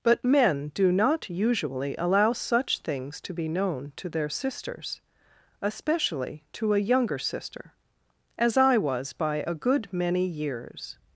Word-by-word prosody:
But 235 0 +4
men 240 - +4
do 185 +4 +3
not 215 - +2
usually 160 - -1
allow 200 +6 +4
such 240 +1 0
things 140 -1 -6
to 180 - -8
be 165 -2 -3
known 160 -5 -2
to 180 - -6
their 155 -2 -2
sisters, 265 - -5 0.6
especially 200 - -1
to 215 -1 0
a 205 - +4
younger 245 +3 +2
sister, - - -6 0.6
as 235 +1 +2
I 265 -2 +7
was 130 -5 -2
by 150 +2 -1
a 170 - -2
good 245 - 0
many 180 0 +1
years. 150 -8 -6
180 Hz, 145 wpm, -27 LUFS, 150-235 Hz, 0.6 s, I